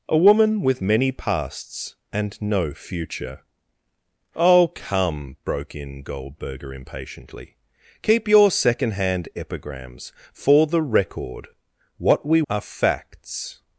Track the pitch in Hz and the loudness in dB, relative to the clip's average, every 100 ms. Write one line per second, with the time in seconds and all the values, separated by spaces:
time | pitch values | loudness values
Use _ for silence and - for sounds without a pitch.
0 | - 156 190 214 214 214 135 127 95 110 | 0 4 6 6 2 2 0 0 2 2
1 | 135 - - 87 67 - - - - _ | 2 -2 -2 -2 -2 -10 -16 -14 -14 _
2 | _ 104 104 - 104 101 80 - - 87 | _ -4 -4 -4 -2 0 0 -6 -8 -6
3 | 82 - 65 67 _ _ _ _ _ _ | -6 -8 -8 -10 _ _ _ _ _ _
4 | _ _ _ - 175 180 170 - - 95 | _ _ _ 0 4 6 4 -2 -4 0
5 | 90 76 69 67 - 73 71 73 69 69 | 0 -2 -10 -8 -4 -4 -6 -10 -10 -10
6 | 69 69 69 71 69 67 69 67 67 69 | -8 -8 -10 -10 -10 -8 -10 -12 -10 -12
7 | 65 - 65 60 62 _ _ _ _ _ | -12 -14 -16 -16 -16 _ _ _ _ _
8 | - 226 208 208 208 - 123 117 120 98 | 0 0 4 6 6 4 0 2 -2 0
9 | 95 92 82 - 80 80 73 67 64 62 | 0 -2 -4 -10 -8 -8 -8 -10 -12 -16
10 | - _ - - - 147 151 165 147 107 | -20 _ -20 -4 4 4 4 0 2 0
11 | 95 - 65 60 - _ _ _ _ _ | 0 -6 -8 -10 -16 _ _ _ _ _
12 | 87 143 147 165 147 104 - - 107 69 | 2 2 2 0 0 -4 -6 0 0 0
13 | - - - - - - _ | -8 -20 -14 -12 -12 -16 _